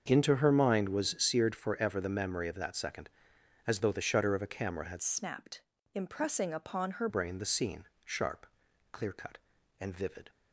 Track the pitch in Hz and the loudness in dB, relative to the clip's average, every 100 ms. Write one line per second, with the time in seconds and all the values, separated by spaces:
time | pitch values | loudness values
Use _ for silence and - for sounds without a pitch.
0 | - 131 147 135 147 143 135 110 98 98 | 6 6 6 4 6 6 6 4 4 0
1 | 98 - - 123 113 110 - - 107 95 | 0 0 2 4 2 0 -4 0 0 0
2 | 95 101 92 90 85 92 82 - 78 - | -2 -2 -2 -2 -4 -4 -6 -4 -6 -8
3 | 78 _ _ _ _ _ - 98 107 98 | -16 _ _ _ _ _ -2 2 2 0
4 | - 113 104 98 101 - 110 85 82 90 | 2 2 4 0 -2 -4 -4 -4 -8 -4
5 | - - 180 - - - _ _ _ 202 | -4 -2 -6 -10 -12 -18 _ _ _ -8
6 | 185 - 302 - 180 160 - 185 185 190 | -8 -4 -2 0 -2 -4 -6 -4 -4 -2
7 | 226 104 87 92 104 - 113 78 - _ | -2 -2 -2 -4 -2 0 -2 -4 -16 _
8 | - - 110 - - _ _ _ _ - | -10 -2 -2 -4 -16 _ _ _ _ -8
9 | 107 - - - _ _ _ _ 98 90 | -8 -6 -14 -16 _ _ _ _ -10 -4
10 | 92 - - _ _ | -6 -6 -20 _ _